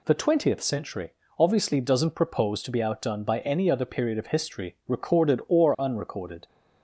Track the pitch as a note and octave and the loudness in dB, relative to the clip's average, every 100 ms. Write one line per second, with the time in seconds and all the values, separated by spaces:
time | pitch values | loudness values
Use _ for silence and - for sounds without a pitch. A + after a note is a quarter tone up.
0 | - D3+ - D4+ C#3 G2+ - C#3 - G2+ | 2 2 4 2 2 0 -2 -4 -6 -8
1 | E2+ _ _ - E3+ G#3+ - C#3+ B2 B2+ | -10 _ _ 2 4 4 2 -2 2 2
2 | D#3+ - - - G#2+ G#2 - A#2 A2 A2 | 2 0 -2 0 -2 -2 -4 -2 -2 -4
3 | A#2+ G#2+ G#2 A2+ - D3+ F#3+ C3 B2+ - | -4 -4 -2 -2 -2 0 0 0 -2 -2
4 | A#2+ A2 - A#2 - - F2+ _ - B2 | -2 -2 -2 -4 -4 -8 -10 _ -4 -4
5 | - E3+ D3+ B2+ - E3+ D#3+ C3 C3+ A2+ | 2 2 4 0 2 4 4 2 -2 -4
6 | F#2 G2+ F2+ E2+ - _ _ _ | -6 -8 -10 -12 -16 _ _ _